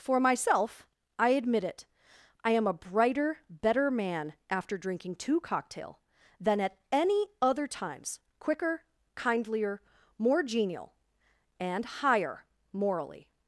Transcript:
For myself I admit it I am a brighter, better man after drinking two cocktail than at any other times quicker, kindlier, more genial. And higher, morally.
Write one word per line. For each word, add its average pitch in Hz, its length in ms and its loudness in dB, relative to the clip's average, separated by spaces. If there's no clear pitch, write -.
For 262 180 2
myself 254 680 2
I 233 100 4
admit 240 340 2
it - 220 -8
I 226 100 2
am 226 120 2
a 190 80 2
brighter, 240 640 0
better 233 400 2
man 175 420 -2
after 190 260 -4
drinking 180 420 -6
two 311 220 0
cocktail - 600 -6
than 208 220 2
at 190 160 -2
any 392 380 2
other 262 260 2
times - 540 -10
quicker, 320 440 -2
kindlier, 220 640 -2
more 262 240 2
genial. 214 520 -4
And 180 240 -2
higher, 208 600 0
morally. 170 580 -4